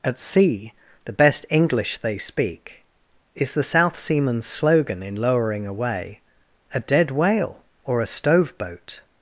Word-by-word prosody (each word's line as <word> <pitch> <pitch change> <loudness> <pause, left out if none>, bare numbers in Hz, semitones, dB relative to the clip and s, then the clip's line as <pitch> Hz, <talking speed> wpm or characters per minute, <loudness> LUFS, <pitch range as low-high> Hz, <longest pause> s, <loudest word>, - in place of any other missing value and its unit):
At 130 0 -3
sea, 115 - +4 0.3
the - - -10
best 150 -1 +4
English 155 -9 0
they 110 -3 -5
speak, - - -6 0.5
is 140 -1 -2
the 145 - -1
South 170 +4 +2
Seaman's 130 -7 0
slogan 155 - +1
in 100 +1 -10
lowering 110 -3 -2
away, 115 +4 -7 0.5
A - - -2
dead 145 +1 +1
whale, 180 +10 -1 0.2
or 125 -3 -2
a 115 - -3
stove 155 - +1
boat!" 90 0 -12
130 Hz, 145 wpm, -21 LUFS, 110-155 Hz, 0.5 s, sea